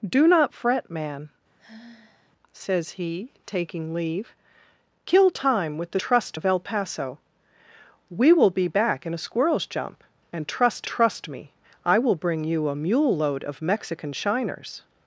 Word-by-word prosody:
"Do 260 - +4
not 325 -5 +5
fret, 245 +1 -1
man," 150 -3 -7 1.2
says 175 -4 -3
he, 180 +5 -6 0.2
taking 170 -4 -5
leave. 170 +5 -4 0.7
"Kill 380 +1 +7
time 220 - 0
with 170 +1 -6
the 190 - 0
trust 240 -4 +1
of 160 - -9
El 185 -1 +3
Paso. 180 - -5 0.9
We 250 - +6
will 325 - +7
be 185 0 0
back 195 - 0
in 165 - -4
a - - -4
squirrel's 260 - 0
jump; - - -7 0.3
and, 155 -3 -7
trust 245 -3 +1
trust 230 -7 +1
me, 145 0 -12 0.3
I 180 +5 +5
will 240 -4 +2
bring 165 -1 -2
you 160 -1 -1
a 140 - -2
mule 225 - +2
load 145 -3 -1
of 145 0 -9
Mexican 165 -4 -3
shiners. 205 - -3
180 Hz, 150 wpm, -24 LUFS, 160-235 Hz, 1.2 s, Kill